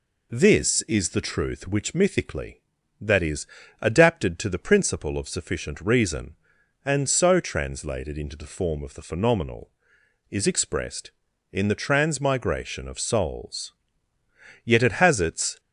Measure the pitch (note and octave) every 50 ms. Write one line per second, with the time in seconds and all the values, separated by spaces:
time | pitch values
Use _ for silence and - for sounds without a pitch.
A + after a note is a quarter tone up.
0 | _ _ _ _ _ _ A#2 A#2+ E3 G#3+ D#3+ F#2 - - - - - - A2 G#2
1 | F#2 - - G#2 - - - - D#2 C2 B1 - - F2+ G2 G#2 - - - D#3+
2 | G3+ F#3+ - - - - - C#2+ A#1+ G#1+ - _ _ _ _ _ _ _ _ _
3 | G2+ G#2+ G#2 F#2+ F2 D#2 D2 C#2 - _ - - - - _ _ - - A2+ E3
4 | E3 E3 - _ - F#2+ E2 - - G#2 F2+ F2 _ - G#3 - - - - F2
5 | - D2+ C#2+ C#2+ C#2+ - - F#2 - - F2+ D#2 - D#2+ C#2+ - D#2+ G2+ A#2+ B2+
6 | A2 - D2 B1 B1+ C#2+ - _ _ _ _ _ _ _ _ _ _ C#3 C#3 C#3+
7 | C#3 B2+ - - F3+ F3 F#3 F3 - - - E2 C#2+ C2+ C2+ C2+ - D2 C2+ B1+
8 | C2 C#2+ C#2+ D2+ D2+ D2 D2 D2 D#2 - - - F#2+ E2+ D#2 D2 C#2+ C#2+ - -
9 | - - D#2+ E2+ G#2 A#2+ A#2+ G2 D2+ C2 A#1+ A1 G#1 _ _ _ _ _ _ _
10 | _ _ _ _ _ _ - G#2 G2 F#2+ - - - _ - C#2 B1 B1 - -
11 | - - _ _ _ _ _ _ _ _ - F#2+ G2 G#2 G#2 - - - C#3+ C#3+
12 | D3+ E3 D3+ C3 C#3 C#3 C3+ B2+ - F#2 D2 C2 C2 - - - C2 C2 C2+ -
13 | - - A#2+ A2 F2+ C#2+ A#1+ B1 - - - - - - _ _ _ _ _ _
14 | _ _ _ _ _ _ _ _ - - - _ _ A2+ A2+ A#2 B2+ A#2+ - -
15 | F#3 F3+ C#3+ G2+ E2+ E2 - - - - - _ _ _